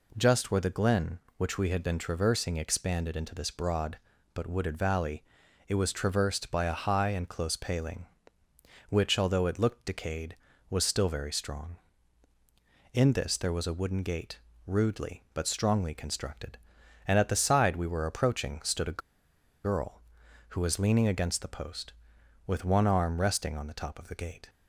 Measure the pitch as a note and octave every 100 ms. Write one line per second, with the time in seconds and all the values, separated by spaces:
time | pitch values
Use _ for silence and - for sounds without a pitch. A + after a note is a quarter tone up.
0 | _ A2 B2 B2 - F#2+ F2+ - A2 A2
1 | D#2+ E2+ _ _ F#2 - F#2+ F2+ F2 E2+
2 | - E2+ G#2 A#2 - E2 D#2 - F#2+ F2
3 | E2 D#2 D#2+ - D2+ - F2 E2 D#2 E2
4 | _ _ _ - E2 F2+ F2 D2+ F#2+ F#2+
5 | D#2 D2+ _ _ _ _ - G2 F#2 -
6 | G2+ G2 G2 - - F2 E2+ D#2+ - G2
7 | G2+ G2 F2 - E2 - - F2 D#2+ E2+
8 | E2+ _ - _ _ _ _ - - G#2
9 | G2 - F#2+ F#2 F2+ E2 A#2 - - F2+
10 | E2 D#2+ D#2+ - _ _ _ F#2+ - -
11 | F#2 D2+ C#2+ - - D2 D#2 F2 _ _
12 | _ _ _ _ _ _ _ _ _ A#2+
13 | C3+ A2 - - F#2 E2+ E2+ E2+ F#2+ F#2+
14 | F2+ E2 - - - - - G2 A2 G#2+
15 | D#2 - _ D#2 - - G#2+ G#2 E2+ D2+
16 | D2 - - - - - - _ - -
17 | - G2 G#2 G#2 - C#3 G#2+ E2 E2+ E2+
18 | D#2+ - B2+ - C2+ D2+ - - E2 -
19 | _ _ _ _ _ _ G2+ F#2 - -
20 | - - - - - - F2 - G2+ A2+
21 | A2 F#2 F2 - - - D2+ - - -
22 | - - - - - F2 F2+ G2 G#2 F#2+
23 | E2+ E2 G2 - D#2 D#2 D2+ - D2+ -
24 | - - E2+ - - _